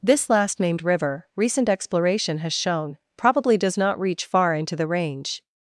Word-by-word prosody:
This 260 +3 +3
last 205 -1 +2
named 170 -3 0
river, 165 -3 -1
recent 230 +3 +1
exploration 180 -3 0
has 165 0 -4
shown, 155 -4 -2 0.2
probably 250 0 +4
does 195 -2 -1
not 195 -1 +1
reach 185 -2 -2
far 180 -3 +2
into 155 +3 -4
the 160 -1 -2
range. 160 -5 -4
180 Hz, 170 wpm, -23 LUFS, 165-205 Hz, 0.2 s, probably